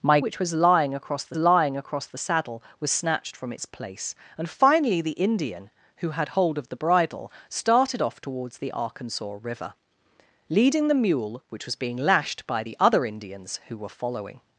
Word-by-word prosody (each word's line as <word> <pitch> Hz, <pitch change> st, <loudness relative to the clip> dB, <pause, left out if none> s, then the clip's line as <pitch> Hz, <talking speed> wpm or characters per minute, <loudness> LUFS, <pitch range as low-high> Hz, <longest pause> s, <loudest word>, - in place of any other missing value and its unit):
My 150 Hz, +1 st, +7 dB
which -, -, -4 dB
was 175 Hz, -3 st, -1 dB
lying 160 Hz, -4 st, +5 dB
across 140 Hz, 0 st, -5 dB
the -, -, -13 dB
lying 160 Hz, -4 st, +5 dB
across 140 Hz, 0 st, -6 dB
the 130 Hz, -, -14 dB
saddle, 135 Hz, -8 st, -2 dB, 0.2 s
was 150 Hz, -, -2 dB
snatched 160 Hz, +1 st, 0 dB
from 125 Hz, -1 st, -8 dB
its -, -, -7 dB
place, 95 Hz, +1 st, -8 dB, 0.2 s
and 160 Hz, +1 st, -5 dB
finally 270 Hz, -, +5 dB
the 160 Hz, -1 st, -5 dB
Indian, 160 Hz, -, -1 dB, 0.3 s
who 170 Hz, -, -4 dB
had 150 Hz, -2 st, -2 dB
hold 175 Hz, -5 st, +1 dB
of 145 Hz, -, -6 dB
the 125 Hz, -, -9 dB
bridle, 170 Hz, +3 st, +2 dB, 0.2 s
started 245 Hz, +2 st, +3 dB
off -, -, -2 dB
towards 125 Hz, -3 st, -8 dB
the 135 Hz, -, -5 dB
Arkansas 115 Hz, -3 st, -6 dB
River, 120 Hz, 0 st, -8 dB, 0.8 s
leading 270 Hz, -, +4 dB
the 295 Hz, -, +4 dB
mule, 130 Hz, -, 0 dB
which 110 Hz, -, -10 dB
was 125 Hz, -, -3 dB
being 120 Hz, -2 st, -5 dB
lashed 150 Hz, +3 st, +2 dB
by 110 Hz, -, -2 dB
the 110 Hz, 0 st, -10 dB
other 125 Hz, -, +5 dB
Indians 100 Hz, -3 st, -9 dB
who 115 Hz, -, -8 dB
were 105 Hz, -1 st, -9 dB
following. 120 Hz, -2 st, -7 dB
145 Hz, 185 wpm, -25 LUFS, 120-175 Hz, 0.8 s, My